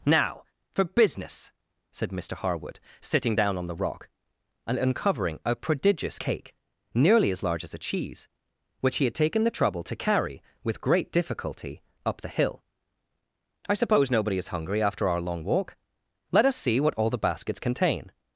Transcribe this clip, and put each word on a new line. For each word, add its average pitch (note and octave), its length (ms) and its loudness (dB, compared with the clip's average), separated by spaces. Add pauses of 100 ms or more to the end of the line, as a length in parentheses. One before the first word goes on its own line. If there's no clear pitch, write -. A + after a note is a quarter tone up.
"Now, D3+ 400 2 (300)
for F#3+ 100 0
business!" - 680 2 (400)
said G2 200 -4
Mister F#2 240 -4
Harwood, F2 440 -4 (220)
sitting A#2+ 340 0
down G2+ 240 2
on F2+ 100 -4
the E2+ 80 -4
rock, F2 320 -4 (580)
and B2 120 -2
uncovering B2 680 0
a A#2+ 120 0
prodigious - 640 0
cake, - 380 -6 (380)
nearly D#3 380 4
as F#2 100 -2
large E2+ 220 0
as E2 100 -10
a E2 60 -10
cheese, - 480 -6 (540)
which E3 160 0
he D3 80 2
had A#2 100 -2
taken D#3+ 280 2
the A3+ 80 2
trouble F#2 320 0
to - 120 -6
carry, A2 480 -2 (200)
with A2+ 180 -2
great E3 300 0
difficulty, - 680 -4 (240)
up - 160 -2
the - 80 -8
hill. - 340 -2 (1040)
"I G3 60 0
suppose D3 380 2
nobody G#2+ 260 2
is F2+ 120 -2
hungry F#2 340 -2
after G2+ 260 0
our F2 120 2
long F2 220 -4
walk! C3+ 340 -2 (540)
Let A3 140 6
us C4 100 2
see A#2+ 240 0
what D3 160 0
all A2 140 0
the A2+ 160 -2
baskets F#2 340 -2
contain!" B2 520 -2 (240)